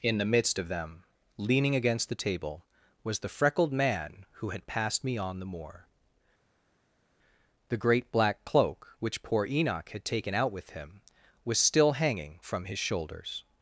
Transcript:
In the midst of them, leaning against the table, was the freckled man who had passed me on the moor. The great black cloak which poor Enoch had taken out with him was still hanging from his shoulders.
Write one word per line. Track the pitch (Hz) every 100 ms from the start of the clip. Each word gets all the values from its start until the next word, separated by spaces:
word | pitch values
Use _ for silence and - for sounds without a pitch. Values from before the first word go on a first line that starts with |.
In | 120 110
the |
midst | 104 117 113 -
of | 87
them, | 87 80 82 _ _ _ -
leaning | 104 131 139
against | 135 120 113 -
the |
table, | 117 104 90 76 76 _ _ _ _
was | 110 110
the | 101
freckled | - 143 - 165
man | 135 135 95 76 - 95
who | - 107
had | 95
passed | - 113 110 -
me | 131
on | 117 92 92
the |
moor. | 92 87 78 - _ _ _ _ _ _ _ _ _ _ _ _ _ _ _ _ _ _ _
The | 113
great | 120 120 -
black | 113 107 -
cloak | - 151 92 - - -
which | 113 -
poor | - 110
Enoch | 104 143 156 85 -
had | 101
taken | - 113 101
out | 98 127
with | 95 -
him | 82 76 98 - _ _ _
was | - 113
still | - 156 151
hanging | 135 156 101 76 82
from | - 92
his | 92 101
shoulders. | - 95 80 82 - - _ _